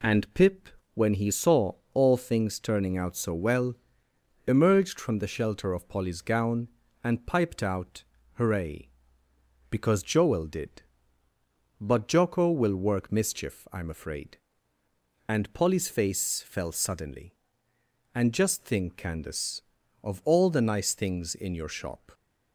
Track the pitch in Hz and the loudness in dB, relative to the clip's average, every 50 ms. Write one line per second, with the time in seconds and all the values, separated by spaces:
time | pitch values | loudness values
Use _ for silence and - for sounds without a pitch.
0 | - 113 107 104 101 - _ - 185 196 190 - _ - - - _ _ _ - | 2 4 2 2 2 0 _ 4 4 4 4 -2 _ -20 -20 -20 _ _ _ 0
1 | 110 107 101 95 101 101 98 - - 170 170 135 101 87 - _ _ _ _ 135 | 2 2 2 0 0 -2 -2 0 4 4 4 4 4 0 -4 _ _ _ _ 4
2 | 135 131 127 123 - - 120 113 110 104 - - - - 110 101 98 92 92 90 | 4 6 4 4 2 -2 0 0 0 0 -4 -6 -4 -2 0 0 0 0 -2 -2
3 | 90 90 - - - - 82 82 92 113 123 127 123 127 120 _ _ _ _ _ | -2 -4 -4 -6 -6 -4 -4 -2 0 0 2 2 0 -2 -6 _ _ _ _ _
4 | _ _ _ _ _ _ _ _ _ - 127 135 160 185 196 196 190 185 - - | _ _ _ _ _ _ _ _ _ 2 4 6 6 6 6 4 2 0 -6 -8
5 | - - 113 104 98 - - - 117 110 101 - - 98 90 87 - _ - 101 | -4 -4 -2 -2 -2 -6 -4 -2 -2 -2 -2 -2 -4 -4 -4 -4 -6 _ -4 -4
6 | 95 92 87 82 - - 113 117 117 117 117 117 120 - _ _ _ _ _ _ | -2 -2 -6 -6 -4 -2 0 0 0 0 -2 -2 -4 -8 _ _ _ _ _ _
7 | - 120 120 117 _ - - 175 170 170 - - 113 98 92 92 90 _ _ - | -2 -2 -2 -2 _ -2 0 0 0 0 -2 -4 -4 -2 -2 -4 -6 _ _ -20
8 | _ _ _ _ _ _ _ - 120 110 107 101 87 78 76 - - _ _ _ | _ _ _ _ _ _ _ -2 0 2 2 0 -2 -4 -8 -12 -16 _ _ _
9 | _ _ _ _ _ _ _ _ _ _ _ _ _ _ - 104 - 120 107 95 | _ _ _ _ _ _ _ _ _ _ _ _ _ _ -6 -2 2 2 0 0
10 | - - - 156 175 160 113 85 80 78 - 80 71 - _ - _ _ _ _ | 0 0 2 4 4 4 2 0 -2 -6 -8 -8 -8 -10 _ -20 _ _ _ _
11 | _ _ _ _ _ _ _ _ _ _ _ _ _ _ _ _ 107 101 123 117 | _ _ _ _ _ _ _ _ _ _ _ _ _ _ _ _ 0 0 0 0
12 | 107 - - 165 180 175 - 180 175 170 170 143 117 104 98 92 95 104 101 95 | 2 2 4 4 4 4 2 0 2 2 2 2 2 2 2 0 0 0 0 0
13 | - - 104 110 107 - - - - 69 - - - - - 92 87 80 78 - | -2 -2 -2 -2 -2 -2 -6 -8 -10 -10 -12 -14 -20 -14 -10 -8 -8 -8 -10 -10
14 | - 80 76 71 71 - - _ _ _ _ _ _ _ _ _ _ _ _ _ | -10 -8 -8 -8 -10 -14 -20 _ _ _ _ _ _ _ _ _ _ _ _ _
15 | _ _ _ _ _ - 110 107 101 - _ - 170 185 190 180 180 - - - | _ _ _ _ _ -2 0 0 0 -2 _ 0 2 2 2 0 -2 -2 -2 0
16 | 104 98 98 - - - - - - - - 98 90 82 78 - - - 92 80 | 0 0 0 -2 -4 -4 -4 -6 -8 -6 -6 -6 -4 -4 -4 -4 -4 -4 -4 -6
17 | 80 73 65 - 80 90 _ _ _ _ _ _ _ _ _ _ _ _ _ _ | -8 -10 -10 -14 -16 -20 _ _ _ _ _ _ _ _ _ _ _ _ _ _
18 | _ _ _ 120 120 120 117 - 190 190 - - _ - 123 101 92 85 - - | _ _ _ 0 0 2 2 2 0 0 0 -6 _ -4 -2 -2 -2 -4 -8 -8
19 | - 92 82 80 73 - - - - - - - _ _ _ _ _ _ _ _ | -8 -6 -6 -6 -8 -8 -8 -8 -8 -8 -10 -12 _ _ _ _ _ _ _ _
20 | - 107 95 92 _ 151 165 175 185 185 160 139 117 110 107 101 98 - - - | -8 -8 -8 -4 _ 2 4 4 4 4 4 2 2 2 0 0 -2 -2 -4 -2
21 | 107 95 92 90 85 85 - - - 95 90 80 78 76 - - - 69 - _ | -2 -2 -2 -4 -4 -8 -8 -6 -6 -6 -4 -4 -6 -8 -8 -8 -10 -10 -12 _
22 | _ - - _ _ _ _ _ _ _ | _ -20 -20 _ _ _ _ _ _ _